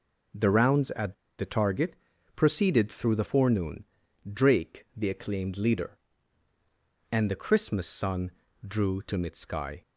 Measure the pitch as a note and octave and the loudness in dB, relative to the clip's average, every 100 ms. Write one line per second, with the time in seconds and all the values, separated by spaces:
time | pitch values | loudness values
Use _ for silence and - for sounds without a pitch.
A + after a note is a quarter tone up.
0 | _ _ _ G#2 G#2 G#2 B2 C#3+ C3+ - | _ _ _ 0 4 4 4 4 0 -4
1 | G#2 - _ - G2+ - G#2 G2 E3+ _ | -6 -8 _ -8 -4 0 0 0 -4 _
2 | _ _ _ - D3+ - G3 C3 G2+ - | _ _ _ 0 0 2 2 2 0 -2
3 | A#2+ G#2+ G#2+ C#3 B2+ G#2+ D#2+ D#2+ - _ | -2 0 0 2 2 2 -2 -8 -16 _
4 | _ _ - G#2 C3+ A2 D#2+ - _ - | _ _ -14 2 4 4 0 -16 _ -6
5 | G#2 F#2+ - G2 F#2+ F#2+ A2 G#2+ - _ | -4 -4 -4 -4 -4 -2 0 0 -4 _
6 | _ _ _ _ _ _ _ _ _ _ | _ _ _ _ _ _ _ _ _ _
7 | _ A2 G#2+ F#2+ - G#3+ - G2+ - - | _ -2 0 -4 0 0 2 -4 -2 -4
8 | G2 F#2 F2+ _ _ _ G2+ G#2+ G2 F#2+ | -2 -2 -6 _ _ _ -6 -2 0 -2
9 | - F#2+ E2+ - - E2 C#2+ D2+ _ | -4 -4 -4 -6 -8 -6 -6 -10 _